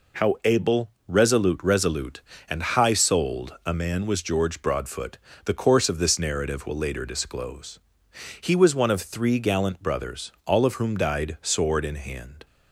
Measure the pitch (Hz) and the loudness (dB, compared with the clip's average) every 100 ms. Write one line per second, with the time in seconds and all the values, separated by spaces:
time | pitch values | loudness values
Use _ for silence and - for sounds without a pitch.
0 | _ - 110 - 113 113 98 120 117 _ | _ 0 2 2 2 2 2 0 -2 _
1 | - 92 117 120 95 80 90 101 92 73 | 0 4 6 4 2 2 2 2 2 -2
2 | 67 - _ - - 82 - 127 117 107 | -8 -14 _ -20 -10 -6 -2 2 2 2
3 | - 92 69 64 64 - - 85 85 87 | 2 2 0 -6 -10 -10 -6 -4 -2 -4
4 | 104 95 - 80 82 - 78 69 69 - | -2 -4 -2 0 0 -2 -4 -4 -6 -10
5 | 62 - _ - - - 131 127 - 82 | -10 -12 _ -10 -6 0 4 4 2 0
6 | 85 - 80 71 69 69 - 76 76 67 | 0 0 -2 -4 -6 -8 -8 -6 -4 -6
7 | 64 69 - 65 62 - - - _ _ | -8 -8 -8 -8 -10 -12 -18 -20 _ _
8 | _ - - - - 180 180 139 117 101 | _ -20 -18 -10 0 6 6 6 2 2
9 | - 110 117 123 110 95 98 92 80 65 | -2 -2 0 2 2 2 0 -2 -4 -4
10 | 64 62 - _ - 101 127 - 113 104 | -6 -10 -14 _ 0 2 2 0 -4 0
11 | 80 73 76 80 - - 80 78 73 73 | -2 -2 -4 -8 -4 -2 0 0 -2 -8
12 | 69 65 62 76 - _ _ | -10 -12 -14 -20 -20 _ _